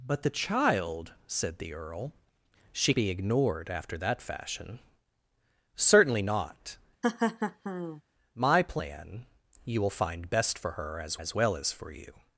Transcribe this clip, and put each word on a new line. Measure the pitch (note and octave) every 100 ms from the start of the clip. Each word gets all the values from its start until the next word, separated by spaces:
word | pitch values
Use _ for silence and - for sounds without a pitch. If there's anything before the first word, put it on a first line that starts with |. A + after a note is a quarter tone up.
"But | C3 C#3+
the | D3
child," | - - A3 C#4 G#2 E2+ E2 E2 - -
said | - F2+ E2+
the | E2+
earl | D#2 D#2 E2+ C3+ - _ _ _ _ -
"she | - -
be | B2+ G2+
ignored | F2+ F#2+ B2 C3 D#2+ E2+
after | E2+ - E2
that | F#2 B2
fashion." | - D2+ - - - A#2 - _ _ _ _ _ _ _ _
"Certainly | - - G#3 D#3 A2+
not. | G2 G#2 D2+ - - - _ _ A#3+ - A3+ - G#3 - G3+ F3+ E3+ D3+ _ _ _
My | A2+ C3 E3+
plan | F3 - D2+ C#2+ E2 G2+ - _ _ -
you | - A2+
will | G2+
find | - E2+ E2+ E2+
best | A2+ - -
for | E2+
her | - D#2 D#2+
as | D#2+ -
as | E2
well | G2+ A2+ D#2+
as | D2
for | - E2
you. | D2+ - - _